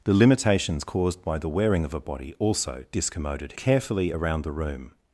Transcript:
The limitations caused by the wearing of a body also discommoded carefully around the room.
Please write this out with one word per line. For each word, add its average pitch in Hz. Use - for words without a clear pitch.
The 104
limitations 101
caused 90
by 80
the 80
wearing 92
of 73
a 78
body 67
also 73
discommoded 73
carefully 104
around 80
the 76
room. 71